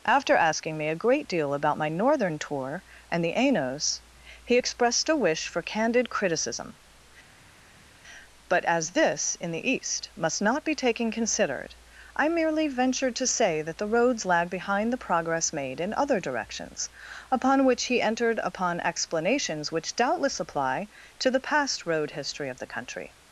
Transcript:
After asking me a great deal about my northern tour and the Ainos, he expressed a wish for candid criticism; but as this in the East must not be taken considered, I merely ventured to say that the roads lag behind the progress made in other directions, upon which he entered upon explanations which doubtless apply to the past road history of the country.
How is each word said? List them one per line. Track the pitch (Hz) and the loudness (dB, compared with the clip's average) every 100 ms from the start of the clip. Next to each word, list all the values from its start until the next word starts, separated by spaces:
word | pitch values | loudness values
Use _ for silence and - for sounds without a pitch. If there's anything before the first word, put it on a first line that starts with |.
After | - 269 269 | 4 4 6
asking | 277 160 156 165 156 | 6 6 2 -4 -4
me | 151 | -2
a | 165 | 0
great | 226 285 - | 2 2 2
deal | 175 143 | -2 0
about | 143 147 - | 2 2 2
my | 151 | 0
northern | 165 247 302 190 151 | 2 2 2 0 -2
tour | - 143 131 170 - - - | -4 -6 -6 -8 -12 -20 -4
and | 175 | -2
the | 165 | 0
Ainos, | - 269 208 131 143 - - - - - - | 2 2 2 0 -2 -4 -4 -10 -20 -20 -20
he | - 247 | 2 2
expressed | - - 240 233 - | 2 0 2 2 2
a | 311 | 2
wish | 185 160 - | 2 2 -2
for | 175 | -6
candid | - 214 226 240 233 | -4 0 2 2 2
criticism; | - 196 156 - - 65 - - - - - - - - - - - - - - - - - - | -2 0 0 -2 -6 -12 -16 -20 -20 -20 -20 -20 -20 -20 -20 -20 -20 -20 -20 -20 -20 -20 -20 0
but | 175 | 2
as | - 170 160 | 4 0 0
this | 302 277 151 - - | 2 2 2 -4 -4
in | 170 | -6
the | 165 - | -4 -2
East | 262 - - - - | -2 -4 -8 -8 -4
must | 202 - | -2 0
not | 202 277 | 0 0
be | 320 | -2
taken | 294 254 226 226 | 0 0 0 -4
considered, | 220 226 - 180 127 - - - - - - | -2 -2 0 0 -2 -8 -16 -20 -20 -10 -2
I | 294 | 0
merely | 339 320 311 311 | 2 0 0 0
ventured | 247 254 254 262 | 2 0 2 -2
to | 226 254 | -2 -2
say | - 214 156 | 2 2 2
that | 156 160 | -4 -6
the | 208 | 0
roads | 233 240 233 | 4 4 2
lag | 190 170 175 | 2 2 2
behind | 185 170 202 226 | -4 -2 0 0
the | 254 | -2
progress | - 170 165 165 - | 0 0 2 -2 -2
made | 156 135 131 | -4 -6 -4
in | 180 | -4
other | - 285 220 | -2 0 0
directions, | 156 120 104 - 85 - - - - - - | 0 -4 -6 -10 -12 -10 -10 -12 -18 -16 -4
upon | 254 262 269 | 0 4 4
which | 262 240 | 4 2
he | - 247 | 0 0
entered | 202 226 233 226 | 0 0 0 0
upon | 185 - 180 175 | -4 -2 -2 0
explanations | 170 - - 165 170 277 - 156 151 | -2 -4 -4 -2 0 0 -2 -6 -4
which | 165 - | -4 -4
doubtless | - 247 339 269 - | 0 0 2 -2 -2
apply | 175 147 131 135 208 - - - | -6 -2 -2 -2 -6 -14 -20 -2
to | 262 | 0
the | 254 | 0
past | - 302 269 - 175 | 0 0 0 -4 -2
road | 160 147 | -2 -2
history | 151 135 - 139 | -6 -8 -8 -8
of | 127 | -8
the | - | -10
country. | 117 123 - 73 - - | -10 -10 -12 -12 -18 -20